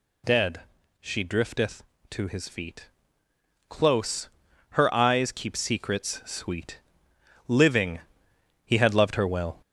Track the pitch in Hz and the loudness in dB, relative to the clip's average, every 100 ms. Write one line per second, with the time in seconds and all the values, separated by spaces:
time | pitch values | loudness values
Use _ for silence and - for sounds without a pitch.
0 | _ _ - 120 95 82 - _ _ _ | _ _ 0 2 2 -6 -20 _ _ _
1 | - - 90 107 117 - 107 - - _ | -8 -6 -2 0 0 -2 -4 -4 -20 _
2 | _ - 98 95 - - 82 - - _ | _ -8 -6 -6 -10 -12 -12 -14 -20 _
3 | _ _ _ _ _ _ _ - 151 120 | _ _ _ _ _ _ _ 2 2 2
4 | - - - _ _ _ _ - 147 117 | -2 -8 -12 _ _ _ _ 0 2 4
5 | 123 127 127 - 110 - - 113 - 101 | 4 2 -2 -6 -8 -6 -4 -4 -2 -4
6 | - - - - - 87 - - _ _ | -4 -12 -12 -10 -6 -8 -8 -20 _ _
7 | _ _ _ _ - 123 156 120 92 85 | _ _ _ _ -2 4 4 4 -2 -6
8 | - _ _ _ _ _ _ 113 117 104 | -14 _ _ _ _ _ _ 4 4 6
9 | 104 - 98 90 85 - _ | 4 2 0 0 -4 -8 _